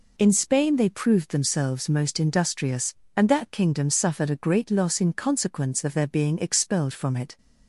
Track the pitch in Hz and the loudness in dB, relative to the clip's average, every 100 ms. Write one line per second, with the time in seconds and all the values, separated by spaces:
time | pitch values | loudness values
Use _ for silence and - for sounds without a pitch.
0 | _ - 208 202 - 269 302 277 202 - | _ 2 4 4 2 2 2 2 0 0
1 | 240 208 156 147 135 151 135 131 - 147 | 2 2 2 -2 0 0 -2 -2 -2 0
2 | 147 - 156 175 165 - 139 127 - - | 0 0 0 2 -2 -2 -4 -4 -6 -10
3 | - - 208 285 - - 175 147 143 - | -6 0 4 2 0 -2 0 0 0 0
4 | 185 151 147 143 160 196 233 202 180 - | -2 -2 -2 -2 0 -2 0 0 0 0
5 | 175 - - 285 185 - 131 127 151 156 | -2 0 -2 -2 -4 -4 -4 -2 -4 -2
6 | 147 151 147 165 180 - - 190 135 - | -2 0 0 -2 -2 -4 -2 -2 -2 -4
7 | 139 127 123 - _ _ | -4 -4 -6 -14 _ _